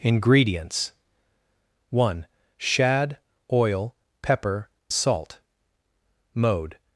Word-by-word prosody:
INGREDIENTS. 115 Hz, -6 st, +3 dB, 1.0 s
One 110 Hz, -10 st, +1 dB, 0.3 s
shad, 140 Hz, +2 st, +2 dB, 0.3 s
oil, 110 Hz, -1 st, +1 dB, 0.3 s
pepper, 105 Hz, -6 st, -1 dB, 0.2 s
salt. -, -, 0 dB, 0.9 s
Mode. 105 Hz, -9 st, -1 dB
115 Hz, 60 wpm, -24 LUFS, 100-130 Hz, 1.0 s, INGREDIENTS